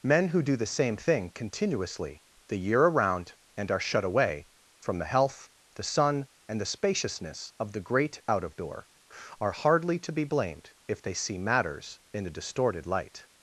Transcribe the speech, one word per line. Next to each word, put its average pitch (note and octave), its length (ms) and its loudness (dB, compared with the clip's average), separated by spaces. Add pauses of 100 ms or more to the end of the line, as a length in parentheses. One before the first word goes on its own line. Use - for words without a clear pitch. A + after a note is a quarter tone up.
Men E3 260 6
who E3+ 120 4
do C#3 140 2
the A2+ 100 0
same A#2 320 0
thing G#2+ 320 0
continuously F#2+ 920 -4 (240)
the G#2+ 100 -2
year G#2+ 280 4
around G2+ 500 2 (200)
and G#2 140 -6
are F#2+ 100 2
shut - 240 0
away F#2 440 0 (340)
from F#2+ 160 -2
the E2+ 80 -2
health C3+ 440 0 (260)
the - 80 -8
sun C#3+ 440 2 (220)
and A2 100 -2
the G2+ 60 -2
spaciousness - 920 -4
of G#2 140 -6
the G#2+ 80 -4
great C3+ 480 0
out G2 160 2
of D#2 120 -8
door D2 300 -8 (540)
are G#2 100 0
hardly E3 480 4
to E3+ 140 -8
be D#3 120 0
blamed G#2 500 -2 (120)
if - 160 -4
they F#2+ 120 -6
see G2 240 -4
matters G2 600 -2 (160)
in G2+ 120 -4
a E2+ 40 -6
distorted F2 560 -2
light. F2+ 400 -4 (160)